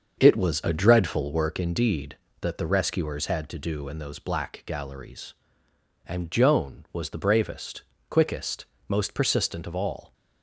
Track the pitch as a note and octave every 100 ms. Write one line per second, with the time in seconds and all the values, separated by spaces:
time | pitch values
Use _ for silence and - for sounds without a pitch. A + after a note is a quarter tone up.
0 | _ _ C3 - F#2 D2+ - D#2 G2+ A#2+
1 | F#2 E2 C#2+ D#2+ D#2 - F2 F2 A#2+ D#2+
2 | C#2 - _ _ - - E2+ F#2+ - -
3 | D2+ D2 - E2 D#2 D#2 E2 D2+ C#2 D#2
4 | D2 C#2+ - D#2+ C#2 - - D2+ C#2 C2+
5 | A#1 A#1+ - _ _ _ _ _ _ _
6 | - F#2 E2 - C3 C#3 C#2 A#1 - E2+
7 | D#2+ E2+ G2 A2 G#2+ - - - _ _
8 | _ - D#3+ D2 - - - _ - G2+
9 | G2+ - C3 A#2+ - F2 E2+ F2 G2 C#2
10 | - _ _ _